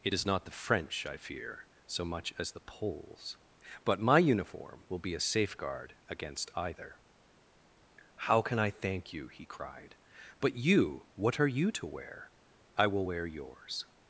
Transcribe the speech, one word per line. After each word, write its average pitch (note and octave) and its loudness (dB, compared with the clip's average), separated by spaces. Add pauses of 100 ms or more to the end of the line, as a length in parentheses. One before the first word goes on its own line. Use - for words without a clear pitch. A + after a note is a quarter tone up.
'It G2+ 2
is F#2+ 0
not G2 2
the - -12
French - 0
I C#2+ -8
fear - -10 (180)
so - -4
much E2+ -4
as - -4
the - -14
Poles.' - -8 (460)
'But G2+ 2
my B2+ 8
uniform - 0
will F2+ -4
be F2 -4
a E2 -4
safeguard C#2+ -2 (120)
against D2+ -8
either.' - -6 (1160)
'How A2+ 4
can A#2 0
I G#2+ 4
thank F#2+ -2
you?' C#2+ -8
he - -16
cried. - -12 (440)
'But C3 2
you A#2+ 4
what A2 2
are D3 6
you C#3+ 2
to - -6
wear?' C#2 -12 (440)
'I G#2 6
will G2 2
wear F2 -2
yours.' C#2+ -10 (240)